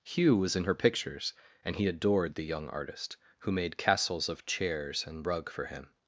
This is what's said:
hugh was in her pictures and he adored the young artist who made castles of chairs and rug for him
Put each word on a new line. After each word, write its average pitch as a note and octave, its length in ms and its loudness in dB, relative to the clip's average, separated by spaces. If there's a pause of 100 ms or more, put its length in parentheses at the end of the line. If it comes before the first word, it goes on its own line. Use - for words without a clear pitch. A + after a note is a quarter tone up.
hugh E3+ 320 6
was F#2+ 200 2
in F#2 80 2
her F2+ 120 2
pictures - 580 0 (300)
and F2 120 -4
he G2+ 120 2
adored F2+ 480 2
the D#2+ 80 -6
young D#2 260 -4
artist - 480 -8 (220)
who - 120 -2
made F2+ 260 0
castles F2+ 520 0
of E2 160 -8
chairs D2+ 640 -2
and D#2+ 180 -10
rug E2+ 240 -2
for C#2 200 -6
him C#2+ 220 -12 (200)